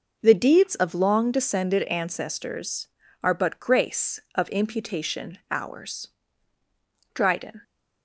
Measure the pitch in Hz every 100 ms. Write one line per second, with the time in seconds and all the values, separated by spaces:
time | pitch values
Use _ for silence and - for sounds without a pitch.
0 | _ _ 214 190 247 330 381 - 185 175
1 | 190 214 240 262 254 190 185 196 - 170
2 | 170 - 143 - - - 175 - - _
3 | _ _ 180 175 175 - - 247 160 -
4 | - - _ - 175 196 214 220 - 165
5 | 156 - 143 180 _ 139 - - - -
6 | - _ _ _ _ _ _ _ _ _
7 | _ - 196 175 - 214 - _ _ _